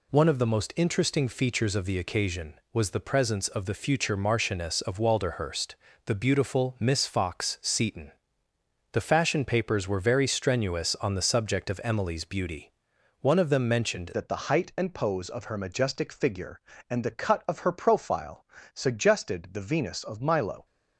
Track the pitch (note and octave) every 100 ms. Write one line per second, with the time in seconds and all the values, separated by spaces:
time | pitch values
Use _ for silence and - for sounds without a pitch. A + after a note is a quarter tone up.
0 | _ C#3 E3 C3+ A#2 A2 - - E3+ -
1 | E3 - B2+ - B2+ - A2 G2 F#2 F#2
2 | E2+ A2 G2 F2 D#2 - _ A#2 G#2 G#2
3 | - C#3 A2+ G#2 - A2 F#2+ G2 - C3+
4 | - G2+ G2+ A2+ - F#2 E2+ - - F#2+
5 | A2+ A2 F#2 - D2 - - - - _
6 | - G2+ B2 C#3 B2+ C3 B2+ B2+ A2+ C#3
7 | - A#2 F#2 - - - - - A2 E2+
8 | D2+ _ _ _ _ _ _ _ _ A#2
9 | - D#3+ E3 D#3+ B2+ A#2+ - G#2+ F#2 G2
10 | G#2+ C3 C3+ - - B2 G2+ E2+ E2 -
11 | G#2 G2 - A#2+ G#2+ F#2+ - F#2+ A#2+ A2
12 | F#2 E2 - G2 F2+ D2+ - _ _ _
13 | _ _ C3 F3 D#3+ C#3 A#2+ A#2 A2+ -
14 | F2 G#2+ - F#2+ - D3+ F3+ - F3+ -
15 | A2+ F#2+ F#2 A#2+ - G#2+ F#2+ - C3 -
16 | D#3+ - C#3+ F#2 E2+ - _ - - B2
17 | A2+ - - G3+ - E3 F#3 F3 - G#3+
18 | - E2 D2+ D2 _ - - - C#3 A2
19 | G3 G#3 - F2+ F2 G2+ G2 D#3+ G2+ -
20 | - G#2+ C#3+ D#3+ G2+ B1 - _ _